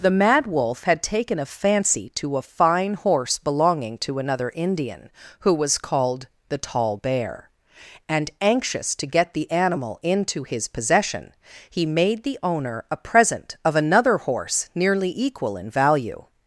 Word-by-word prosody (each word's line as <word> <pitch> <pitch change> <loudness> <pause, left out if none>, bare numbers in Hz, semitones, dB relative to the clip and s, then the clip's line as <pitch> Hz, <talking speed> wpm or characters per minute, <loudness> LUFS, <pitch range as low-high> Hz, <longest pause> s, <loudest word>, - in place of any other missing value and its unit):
The 190 - +5
Mad 215 +9 +5
Wolf 125 - -2
had 170 -3 +2
taken 225 +2 -1
a 140 - -4
fancy 200 +7 +1
to 145 -2 -3
a 135 - -1
fine 180 +7 +2
horse 165 - +1
belonging 150 -6 0
to 135 +3 -4
another 130 -2 -3
Indian, 165 - -4 0.3
who 195 - +4
was 150 -4 +2
called 130 -3 -2 0.2
the 145 - -3
Tall 115 -6 -2
Bear; 120 +2 -4 0.6
and 155 -1 -1
anxious 220 +6 +1
to 150 - -6
get 170 +4 +1
the 155 -1 -4
animal 170 - 0
into 185 -4 -1
his 120 -5 -4
possession, 120 - 0 0.3
he 175 - -2
made 175 +8 +1
the 275 -1 -5
owner 140 -10 -3
a - - -1
present 230 +6 +3
of 160 -1 +2
another 200 - +5
horse - - -2
nearly 185 +1 +1
equal 250 - -3
in 95 +3 -11
value. 135 +1 +1
160 Hz, 155 wpm, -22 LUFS, 135-195 Hz, 0.6 s, The